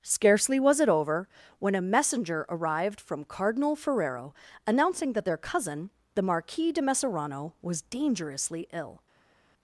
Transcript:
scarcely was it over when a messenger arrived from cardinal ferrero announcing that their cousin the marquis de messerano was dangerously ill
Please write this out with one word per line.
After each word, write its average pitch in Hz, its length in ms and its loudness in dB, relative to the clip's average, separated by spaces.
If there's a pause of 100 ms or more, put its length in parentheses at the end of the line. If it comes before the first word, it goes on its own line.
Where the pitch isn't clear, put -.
scarcely 214 560 4
was 277 200 6
it 294 100 6
over 156 380 2 (320)
when 196 160 0
a 190 60 -2
messenger 190 680 0
arrived 170 500 -2
from 151 240 -10
cardinal 233 520 -2
ferrero 147 580 -4 (320)
announcing 285 480 2
that 208 140 -2
their 165 120 0
cousin 175 540 -6 (240)
the 196 80 2
marquis 190 480 0
de 311 100 -2
messerano 165 800 -2
was 170 200 -4
dangerously 175 920 -4
ill 156 280 -10 (640)